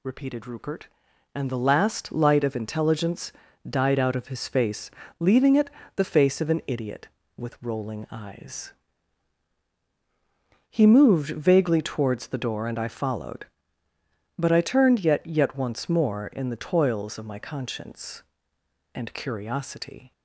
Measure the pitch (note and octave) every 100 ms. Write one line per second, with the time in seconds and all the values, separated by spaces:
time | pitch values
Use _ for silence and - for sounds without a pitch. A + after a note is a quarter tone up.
0 | C3+ - C3+ A#2+ B2 A#2 - D#3+ - _
1 | _ _ _ C#3 C#3 B2+ C3 C#3+ G#3+ -
2 | - - D3+ D3 C#3+ B2 A2 D#3 D#3 D#3
3 | E3 E3+ - _ _ _ - C3+ C3+ C3+
4 | C3 B2+ - B2+ - C3 A2+ G#2+ - -
5 | - _ E3+ A#3+ C#4 C#4 C#4+ - - -
6 | F#3+ D3+ C#3 - D3+ E3 - A#2 A2 -
7 | - _ _ - A#2+ - A#2+ A2 G#2+ G#2+
8 | A2 A#2 G#2 - - - - _ _ _
9 | _ _ _ _ _ _ _ _ _ _
10 | _ _ _ _ _ _ _ - G#3+ B3
11 | C#4+ E3+ C#3+ D3+ D3+ F#3 F3 E3 D#3 -
12 | C3+ B2 - B2+ B2 G#2+ A2+ A#2 A#2 -
13 | C3+ A2 B1 - - _ _ _ _ _
14 | _ _ _ - E3 E3+ E3+ C4 C4 A#3+
15 | E3+ D3+ D#3+ D#3 C#3 C3+ B2+ A2+ - E3+
16 | C3 G#2 G#2 - B2+ A#2 - F3 C#3 A2
17 | G#2 - A2 G#2 - C#3+ B2+ - - -
18 | - - _ _ _ _ _ _ _ C#3
19 | A2+ - C#3+ A2 G#2+ C3 C3+ - - -
20 | B2+ _